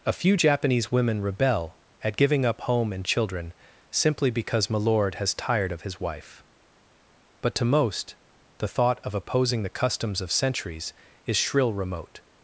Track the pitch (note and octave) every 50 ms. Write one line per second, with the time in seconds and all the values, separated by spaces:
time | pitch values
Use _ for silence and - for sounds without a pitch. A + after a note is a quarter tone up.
0 | _ B2+ - - - F#3 G3+ F#3 - D3+ C#3+ - - C3+ B2+ A#2+ A2 - B2+ B2+
1 | A#2+ A#2 A2 G#2+ G2+ G2+ G2 - C3 C3+ A#2 F2+ E2+ D#2+ - _ _ _ _ _
2 | - A2 G#2 - C#3 C3+ D3+ C#3 C3 A#2+ A2+ - - - B2 A#2+ A#2 G#2+ G2 F#2+
3 | F#2 - - A#2+ A2+ F#2+ F#2 F2 E2+ E2+ - _ - - - - _ _ - -
4 | - D#3 C#3+ - D3 B2+ A2 A#2+ G#2+ - - A2+ G2+ - A2 G#2+ G#2 A2+ A2 A2
5 | G2+ G2 F2+ - G#2 F#2 - - - - B2 A2 G2 F2+ F2 E2 - G2 F2+ -
6 | F#2+ E2+ D#2 D2+ - - - - - _ _ _ _ _ _ _ _ _ _ _
7 | _ _ _ _ _ _ _ _ - A#2+ - - B2 A#2+ C3+ D3+ C3+ A2 G2 -
8 | - - - _ _ _ _ _ _ _ _ _ - G#2 - - B2 B2 B2 -
9 | - A2 G2+ G2+ - - - B2+ B2+ A#2 B2 A2+ G2+ F#2 _ - - B2+ - -
10 | - G#2+ G2 - F#2+ F2+ - - - C3 B2 - - F2+ D#2+ D#2+ - - - -
11 | - - - _ _ - A2 - - - - C#3 C3 A#2+ G#2 G2 F#2+ F#2 F2+ E2+
12 | - - _ - _ _ _ _